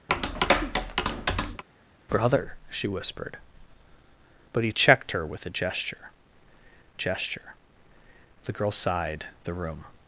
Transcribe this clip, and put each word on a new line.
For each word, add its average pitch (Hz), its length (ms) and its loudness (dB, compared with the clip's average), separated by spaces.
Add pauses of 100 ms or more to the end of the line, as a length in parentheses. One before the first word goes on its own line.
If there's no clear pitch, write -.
(2000)
"Brother," 117 460 2 (120)
she - 200 -4
whispered. - 480 -6 (1160)
But 117 120 2
he 110 80 0
checked - 400 8
her 87 120 -2
with 82 220 -8
a 87 40 -6
gesture - 600 -4 (840)
gesture. - 600 -4 (920)
The 107 80 -4
girl 104 180 0
sighed 80 540 0 (200)
the 87 100 -4
room. 80 300 -6 (240)